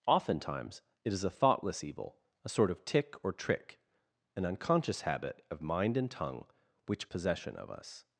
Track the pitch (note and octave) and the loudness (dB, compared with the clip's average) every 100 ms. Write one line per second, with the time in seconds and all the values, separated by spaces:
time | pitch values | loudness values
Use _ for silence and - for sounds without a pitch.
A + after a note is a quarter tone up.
0 | - E3+ - D#2+ - C#2 A1+ - _ _ | 6 4 4 0 0 -4 -6 -14 _ _
1 | A#2 G2 F#2+ - C3+ - G2 F2 D2 - | -2 0 -2 4 4 4 0 -4 -8 -8
2 | - - _ _ A#2+ - G2+ F2 - D3 | -10 -12 _ _ -4 4 4 2 2 2
3 | - - G2 - - - - - _ _ | 0 -6 -6 -4 0 0 -2 -20 _ _
4 | _ _ _ - F2+ F#2+ - E3 B2+ G2 | _ _ _ -4 -2 -2 2 2 2 -2
5 | F2+ C#2+ C2 - _ D#2 D2+ E2+ G#2 B2 | -2 -2 -4 -8 _ -8 -2 2 2 2
6 | B2+ - C#2+ B1+ - _ _ _ - G#2 | -2 -4 -6 -6 -14 _ _ _ -4 -4
7 | - F#2 F2 E2+ - G1+ G1+ G1+ - - | -4 -2 0 0 -4 -10 -10 -12 -14 -18
8 | _ | _